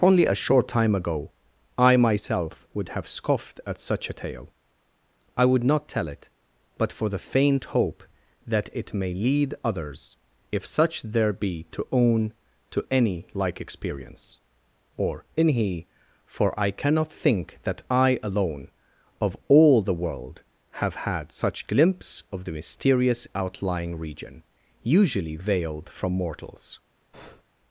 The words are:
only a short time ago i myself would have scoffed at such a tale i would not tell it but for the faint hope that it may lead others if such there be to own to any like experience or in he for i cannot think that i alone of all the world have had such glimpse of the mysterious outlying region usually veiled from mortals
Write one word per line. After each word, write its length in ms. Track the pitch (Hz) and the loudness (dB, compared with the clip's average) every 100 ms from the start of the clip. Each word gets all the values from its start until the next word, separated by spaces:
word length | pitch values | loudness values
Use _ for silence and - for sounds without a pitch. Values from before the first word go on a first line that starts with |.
only 240 | 180 185 | 6 6
a 80 | - | 4
short 340 | 101 - 135 - | 0 4 2 4
time 280 | 120 113 | 0 2
ago 360 | 101 87 78 71 _ _ _ _ - | 0 -2 -6 -8 _ _ _ _ 2
i 180 | 123 | 4
myself 720 | 127 120 107 - 92 82 - _ | 6 4 2 -2 -4 -4 -8 _
would 160 | 104 92 | -8 -6
have 180 | 101 - | -8 -6
scoffed 520 | - - 135 - - - | -6 -2 -2 -4 -14 -10
at 120 | 95 | -8
such 300 | - 104 - | -4 -4 -4
a 40 | |
tale 360 | - 82 62 64 _ _ _ _ _ _ _ _ - | -8 -8 -10 -14 _ _ _ _ _ _ _ _ 0
i 80 | |
would 180 | 127 131 | 4 4
not 240 | 120 147 - | 2 0 -2
tell 200 | 120 80 | -6 -6
it 220 | 73 - _ _ _ _ - | -10 -18 _ _ _ _ -4
but 140 | 113 | -4
for 160 | - 107 | -2 -4
the 120 | 95 | -4
faint 460 | - 131 143 139 | -2 0 2 0
hope 380 | - 123 92 - - _ _ _ - | 0 0 0 -2 -20 _ _ _ -2
that 220 | 110 - | -2 -2
it 200 | 123 - | -8 -6
may 200 | 101 92 | -4 -4
lead 400 | 90 117 147 139 - | -2 0 2 0 -2
others 540 | 113 95 76 71 - - _ _ _ | -4 -4 -6 -10 -14 -14 _ _ _
if 140 | 98 | -6
such 380 | - - 165 - | -2 0 0 0
there 300 | 110 113 107 | -2 0 0
be 300 | 101 101 82 82 | 0 -4 -4 -8
to 160 | - - | -8 -2
own 420 | 127 120 113 107 - _ _ _ | 2 4 2 0 -6 _ _ _
to 120 | - - | -6 0
any 360 | 131 113 87 - | 2 2 0 -6
like 260 | 98 92 - | -2 -2 -4
experience 760 | 82 - 90 71 58 - - - _ _ _ _ _ - | -12 -6 -6 -6 -10 -6 -6 -6 _ _ _ _ _ -4
or 280 | 95 73 _ - | -4 -4 _ 2
in 120 | 165 | 2
he 380 | 123 101 87 - _ _ _ | 2 0 -2 -10 _ _ _
for 340 | _ - 101 - | _ 0 0 2
i 120 | 101 | -2
cannot 400 | - 143 156 151 | 0 0 0 -2
think 480 | - - 101 78 - | 0 2 2 -2 -8
that 180 | - 92 - | -6 -6 -2
i 280 | 127 131 127 | 2 2 0
alone 460 | 107 98 90 73 65 _ _ _ _ _ | -2 0 -2 -4 -12 _ _ _ _ _
of 160 | 104 - _ | -2 -2 _
all 340 | 147 156 127 | 8 8 6
the 120 | 98 | 2
world 480 | 85 85 67 64 80 _ _ _ | -2 -2 -4 -10 -16 _ _ _
have 220 | - 101 | -4 -4
had 380 | - - 87 76 | -2 -4 -4 -6
such 340 | - 104 - - | -2 -2 -4 -2
glimpse 560 | 110 175 180 - - - | 4 4 2 -6 -6 -6
of 140 | 92 | -8
the 80 | 92 | -6
mysterious 760 | 78 - - 135 131 127 120 - | -6 -4 0 2 4 2 0 -2
outlying 640 | 98 95 - 95 87 85 85 | -4 -4 -4 -4 -2 -4 -6
region 460 | 80 73 - 73 _ _ _ _ | -8 -8 -14 -16 _ _ _ _
usually 540 | 113 170 180 101 80 78 | 2 4 4 2 -4 -4
veiled 520 | 95 95 82 78 - | 0 0 0 -6 -10
from 240 | - 95 | -6 -2
mortals 680 | 92 87 80 - - - - _ _ _ - - - _ _ _ | -2 -2 -6 -14 -14 -16 -16 _ _ _ -20 -20 -20 _ _ _